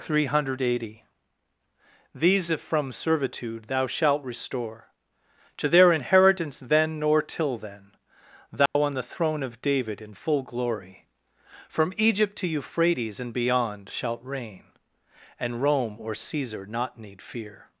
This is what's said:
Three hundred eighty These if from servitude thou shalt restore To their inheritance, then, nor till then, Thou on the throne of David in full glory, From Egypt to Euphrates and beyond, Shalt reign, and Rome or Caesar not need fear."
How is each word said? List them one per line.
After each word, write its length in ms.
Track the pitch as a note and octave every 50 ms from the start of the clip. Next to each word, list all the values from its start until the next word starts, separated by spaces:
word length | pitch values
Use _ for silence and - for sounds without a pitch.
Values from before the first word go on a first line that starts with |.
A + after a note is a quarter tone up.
Three 240 | - - D#3 D#3 D3+
hundred 380 | B2+ C3+ D3+ C#3+ C3+ C3 B2+ C3
eighty 400 | B2 B2 A#2+ A#2 G#2+ A2 - _ _ _ _ _ _ _ _ _ _ _ _ _ _ _ _ _ _ _ _ _ _ _
These 340 | B2 D3 F3+ G3 G3 E3+ -
if 100 | E3 -
from 320 | - - E3 D3+ C#3+ C3
servitude 720 | B2 - - D#3+ D#3+ D3+ C#3 B2+ - - B2+ A2+ A2+ A2+ A2
thou 180 | - C3+ C3 C3
shalt 380 | B2 - - E3 D3 C#3+ D3 C3+
restore 600 | B2+ A#2 - - - - B2 A#2+ A2 A2+ A2+ - _ _ _ _ _ _ _ _ _ _ _ _ _ _
To 120 | - - C#3+
their 240 | D#3 F3+ F#3 F3+ E3
inheritance, 680 | D#3 B2+ - F#3+ F#3 F#3+ F#3+ F#3+ F#3 E3 D3+ - -
then, 380 | C3+ A#2+ D3+ D#3 D#3 D#3+ D#3+
nor 240 | D3+ D3+ D3+ D3+ D#3
till 340 | D3+ - - - D#3+ C#3+ B2+
then, 360 | G#2+ G#2+ G2+ G2+ G#2 G2+ - _ _ _ _ _ _ _ - - - _ _
Thou 300 | - A#2 C#3+ - - D3
on 140 | D3 C#3+ C#3
the 80 | C3 B2
throne 400 | - - - E3+ D#3 D#3 D3+ C#3+
of 180 | B2 A#2+ _
David 400 | - C#3+ C#3+ C3+ A#2+ G#2+ G#2 G2+
in 140 | A2 G#2+ G#2
full 260 | - - E3 D3+ C#3
glory, 640 | C3 - A#2+ A#2+ B2 A#2+ A2+ G2+ G2 F#2 F#2+ - _ _ _ _ _ _ _ _ _ _ - - - _
From 240 | - - D#3 F3+ F#3
Egypt 380 | - G#3+ A3+ G3+ G3 G#3+ G3+ -
to 100 | - -
Euphrates 720 | E3+ D#3+ D3 C3 - - - E3 F3 E3+ C3 A#2 A2 G2+ -
and 120 | B2 A#2+
beyond, 600 | A2+ B2+ A#2+ B2 B2 B2+ A#2+ A2 G#2 G2+ G2+ -
Shalt 300 | - - - A#2+ A#2 A#2+ -
reign, 400 | B2+ C#3 C3+ A#2+ A2 G2 F2+ - _ _ _ _ _ _ _ _ _ _ _ - - - _
and 220 | B2+ A#2+ A#2+ A#2
Rome 360 | C3+ C#3+ D3+ C#3 B2 A2+ G#2+ G#2
or 160 | A2 A2+ G#2+
Caesar 500 | - - - - D3+ C3+ A#2 G#2+ G2+ G2
not 320 | G2+ A2 A#2 B2 C3 _
need 240 | - A2 G2+ G2 F#2+
fear." 460 | - - - A#2+ G#2+ G#2 G#2 - - _ _ _